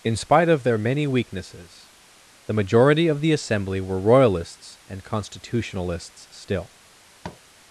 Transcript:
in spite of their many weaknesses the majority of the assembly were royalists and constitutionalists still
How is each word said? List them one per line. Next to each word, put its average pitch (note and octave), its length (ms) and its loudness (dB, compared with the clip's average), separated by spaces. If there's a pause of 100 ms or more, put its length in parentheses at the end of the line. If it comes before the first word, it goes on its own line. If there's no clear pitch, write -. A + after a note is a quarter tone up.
in A#2 120 -2
spite D#3+ 340 2
of D3+ 140 2
their A#2 160 2
many C3 260 -2
weaknesses G2 840 -6 (560)
the A2 60 -6
majority A#2 540 4
of D3 140 -2
the D#3+ 100 0
assembly G2+ 480 -4
were F#2+ 220 -4
royalists G#2 880 2
and G2 160 -14
constitutionalists - 1300 -8
still - 400 -8 (1000)